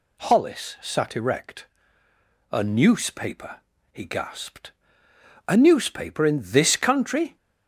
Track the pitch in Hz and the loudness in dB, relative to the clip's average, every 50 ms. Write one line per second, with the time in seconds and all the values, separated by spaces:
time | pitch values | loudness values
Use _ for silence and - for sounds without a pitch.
0 | _ _ _ _ - - 240 196 90 - - - - - - - - - - - | _ _ _ _ 0 2 2 2 2 -2 -12 -12 -14 -14 -16 -16 -14 -6 -4 -4
1 | 117 - - 120 110 127 107 - - - - - - _ _ _ _ _ _ _ | -4 -4 -6 -6 -4 -4 -4 -4 -8 -18 -20 -20 -20 _ _ _ _ _ _ _
2 | _ _ _ _ _ _ _ _ _ _ - 117 101 104 104 113 147 226 233 - | _ _ _ _ _ _ _ _ _ _ -4 -4 -2 -2 2 4 4 4 4 2
3 | - - _ - - 104 - - - - - - _ _ _ _ _ _ _ - | -2 -10 _ -8 -10 -10 -10 -12 -16 -18 -18 -20 _ _ _ _ _ _ _ -16
4 | 95 87 - 98 - - - - - - _ - - - _ _ _ _ _ _ | -14 -8 -8 -8 -8 -8 -12 -14 -16 -16 _ -20 -20 -20 _ _ _ _ _ _
5 | _ _ _ _ _ - - - _ - 156 226 269 339 339 254 - - _ - | _ _ _ _ _ -20 -20 -14 _ 2 4 6 8 8 6 6 2 -6 _ -10
6 | - 85 - - 156 151 151 139 104 90 101 139 160 - - - - 240 269 285 | -12 -10 -4 0 0 0 0 -2 -6 4 4 4 4 4 0 0 2 0 2 0
7 | 233 - - 302 339 - _ _ _ _ _ _ _ | 0 -2 -2 -4 -4 -4 _ _ _ _ _ _ _